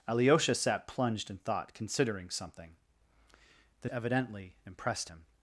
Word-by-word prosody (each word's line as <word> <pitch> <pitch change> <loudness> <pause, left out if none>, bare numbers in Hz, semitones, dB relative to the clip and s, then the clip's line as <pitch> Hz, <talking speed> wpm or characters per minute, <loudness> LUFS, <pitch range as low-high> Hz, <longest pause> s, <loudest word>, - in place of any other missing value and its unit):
Alyosha 125 +4 +6
sat - - +1
plunged 115 -6 -1
in 100 - -10
thought, 95 - -4
considering 110 -4 -1
something. 85 -1 -7 1.1
The - - -5
evidently 120 -6 -2
impressed 95 -2 -4
him. 80 -2 -17
110 Hz, 120 wpm, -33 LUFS, 95-125 Hz, 1.1 s, Alyosha